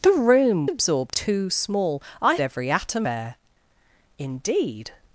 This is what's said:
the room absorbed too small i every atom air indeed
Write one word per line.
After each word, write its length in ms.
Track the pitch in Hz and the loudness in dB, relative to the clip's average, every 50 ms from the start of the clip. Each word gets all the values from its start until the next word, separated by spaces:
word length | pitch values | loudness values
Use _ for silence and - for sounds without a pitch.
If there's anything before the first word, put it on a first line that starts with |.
| - | 6
the 80 | 370 403 | 6 4
room 540 | 311 233 233 247 262 277 247 208 170 147 143 | 6 6 6 6 6 6 4 4 2 0 -2
absorbed 480 | 349 240 - - 156 131 131 - | -2 -2 0 0 0 0 -2 -2
too 400 | - - - - 208 196 196 185 | -6 -4 -2 -2 -2 -2 -2 -4
small 520 | - - - - 202 202 196 165 147 143 - - - - | -4 -6 -4 -2 -2 -2 0 -2 -4 -4 -8 -14 -10 0
i 140 | - 254 320 320 | 0 0 2 2
every 300 | 139 131 - 127 123 127 | -2 -4 -4 -6 -2 -2
atom 360 | 147 185 - - - 226 220 | -2 -2 -2 -4 -6 -4 -2
air 300 | 131 117 113 113 113 117 _ _ _ _ _ _ _ _ _ _ _ _ _ _ _ _ - | -2 -4 -4 -8 -10 -12 _ _ _ _ _ _ _ _ _ _ _ _ _ _ _ _ -10
indeed 760 | 143 135 131 131 - 196 - 415 311 143 110 107 110 - - _ _ _ | -8 -8 -8 -6 -4 -2 -2 0 -2 -2 -6 -10 -14 -16 -18 _ _ _